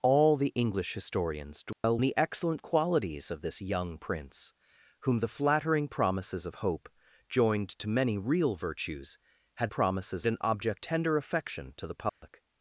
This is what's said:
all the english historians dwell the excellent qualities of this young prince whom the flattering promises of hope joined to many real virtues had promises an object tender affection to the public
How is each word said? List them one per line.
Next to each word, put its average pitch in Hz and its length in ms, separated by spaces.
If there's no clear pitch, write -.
all 147 320
the 139 200
english 104 380
historians 78 680
dwell 113 360
the 135 160
excellent 160 460
qualities 151 680
of 78 120
this 82 180
young 90 380
prince - 560
whom 123 160
the 110 100
flattering 151 600
promises 95 580
of 85 100
hope 87 340
joined 107 420
to - 180
many 117 280
real 127 380
virtues 78 640
had 117 160
promises 95 580
an 110 140
object 107 460
tender 165 380
affection 143 600
to - 100
the - 80
public - 480